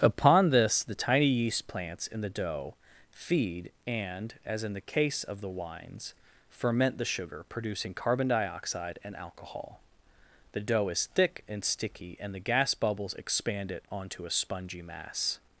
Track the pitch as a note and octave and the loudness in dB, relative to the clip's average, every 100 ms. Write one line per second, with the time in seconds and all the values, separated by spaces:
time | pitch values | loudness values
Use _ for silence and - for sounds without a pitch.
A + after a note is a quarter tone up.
0 | B2 - C#3+ F3 F#3 B2+ A2 - - G#2 | 6 8 8 8 8 6 6 2 -2 -4
1 | - C3+ C#3+ B2 A#2 - - G2+ F2 E2+ | 2 4 6 4 2 -2 -6 -6 -6 -8
2 | - A2+ G#2 F#2+ F2+ D2+ C#2 - - - | -8 -4 -4 -2 -2 -2 -6 -12 -20 -20
3 | - - - F3 G#2 F2 F2 _ - A2+ | -20 -18 0 2 2 -2 -10 _ -6 -4
4 | F#2+ F#2 A2 - - A2 A2 G2 - D3+ | -4 -6 -8 -8 -6 -4 -4 -6 -2 0
5 | D3+ - - G2+ G2 F#2 E2+ E2 E2 G2 | 0 0 -6 -6 -6 -6 -8 -10 -12 -12
6 | - - - - _ - B2 A#2 C3 - | -14 -16 -20 -20 _ -2 2 4 4 2
7 | A#2 - F2 D#2 - - A2+ G#2 G2 - | -2 -2 -4 -10 -8 -6 -4 -4 -6 0
8 | A#2 B2+ C3 A#2 G2 E2+ - F2+ F2 E2+ | 2 4 4 2 0 -4 -6 -4 -6 -6
9 | G#2 E2+ F2 - E2+ - - - - _ | -10 -10 -12 -12 -12 -10 -10 -14 -20 _
10 | _ - - - - G#2+ G#2 A2+ G2 F2 | _ -20 -20 -20 -6 -6 2 2 2 0
11 | - - F3+ - - G#2 - - G#2+ - | 0 4 4 2 -8 -4 -2 -2 -4 -6
12 | F2+ - G2+ F#2+ G2+ B2 C3+ - A2 G2+ | -12 -8 -8 -6 0 2 2 2 0 0
13 | G2+ - - - - G2+ G2 F2+ _ G#2 | -4 -6 -4 -2 -2 -4 -4 -6 _ -8
14 | F#2+ - E2+ - - F#2 F#2 F2 E2+ E2 | -8 -8 -4 -2 -2 -6 -6 -10 -10 -10
15 | D#2+ - - - _ _ | -10 -4 -4 -4 _ _